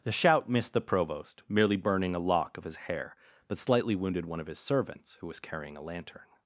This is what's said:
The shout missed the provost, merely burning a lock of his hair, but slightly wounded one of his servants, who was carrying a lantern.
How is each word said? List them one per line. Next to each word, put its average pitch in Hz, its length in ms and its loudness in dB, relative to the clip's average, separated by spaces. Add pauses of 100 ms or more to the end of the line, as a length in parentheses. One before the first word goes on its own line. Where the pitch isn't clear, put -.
The 113 80 -4
shout 156 380 4
missed 120 240 0
the 117 80 4
provost, 78 640 -2
merely 104 300 4
burning 95 380 0
a 87 40 -2
lock 87 380 2
of 80 60 -12
his 80 240 -12
hair, 71 280 -6 (320)
but - 120 -6
slightly 120 360 2
wounded 90 300 -2
one 82 140 -6
of 78 80 -8
his 78 100 -10
servants, - 580 -4
who - 120 -12
was 82 120 -12
carrying 73 380 -10
a 73 40 -14
lantern. 85 500 -12 (140)